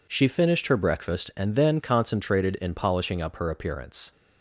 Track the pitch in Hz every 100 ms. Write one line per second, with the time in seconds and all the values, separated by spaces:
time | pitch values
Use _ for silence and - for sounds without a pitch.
0 | _ - 135 - 170 170 - 120 87 80
1 | - 85 - - 98 107 156 156 - 120
2 | 113 107 - 98 95 95 92 85 98 90
3 | - 90 82 - 85 80 85 69 62 -
4 | - _ _ _